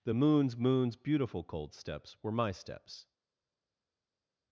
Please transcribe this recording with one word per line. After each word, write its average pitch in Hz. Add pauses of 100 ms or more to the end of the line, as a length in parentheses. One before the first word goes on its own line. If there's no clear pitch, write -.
The 113
moon's 139
moon's 123
beautiful 135
cold 76
steps -
were 107
my 113
steps. - (1400)